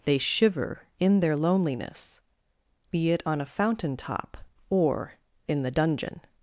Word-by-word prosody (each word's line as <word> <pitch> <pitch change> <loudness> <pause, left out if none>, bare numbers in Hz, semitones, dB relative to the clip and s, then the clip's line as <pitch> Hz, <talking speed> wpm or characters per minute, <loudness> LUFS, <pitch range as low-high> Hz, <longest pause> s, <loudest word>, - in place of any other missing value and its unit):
They 145 -1 +3
shiver 180 - +2 0.2
in 195 +2 +5
their 160 -4 +2
loneliness, 165 -3 -1 0.7
be 165 -1 +1
it 170 - +1
on 155 -2 -1
a - - -4
fountain 200 - -1
top - - -7 0.3
or 180 -7 +1 0.3
in 145 -3 0
the 130 - -2
dungeon. 155 0 0
160 Hz, 140 wpm, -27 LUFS, 145-185 Hz, 0.7 s, in